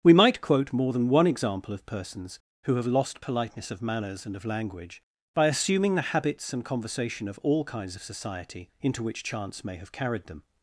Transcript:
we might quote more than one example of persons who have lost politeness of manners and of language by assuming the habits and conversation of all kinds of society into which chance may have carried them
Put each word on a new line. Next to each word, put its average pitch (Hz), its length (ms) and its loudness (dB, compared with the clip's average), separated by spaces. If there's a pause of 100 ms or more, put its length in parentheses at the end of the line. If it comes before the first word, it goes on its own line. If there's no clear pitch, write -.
we 170 100 12
might 214 280 8
quote 139 320 2
more 127 200 0
than 120 160 2
one 156 180 6
example 104 480 -2
of - 100 -14
persons 92 540 -10 (240)
who 131 120 2
have 120 120 -2
lost 135 340 0
politeness 120 480 -6
of 101 140 -8
manners 107 420 -6
and 101 100 -8
of 98 100 -12
language 101 560 -8 (320)
by 156 140 4
assuming 190 480 2
the 156 160 -2
habits 147 420 -2
and 120 120 -6
conversation 117 600 -6
of 101 120 -10
all 147 240 0
kinds 95 320 -8
of 92 100 -14
society 92 680 -10 (120)
into 131 220 0
which 113 200 -4
chance 101 400 -8
may 92 140 -6
have 92 160 -14
carried 120 340 -4
them 76 160 -14 (200)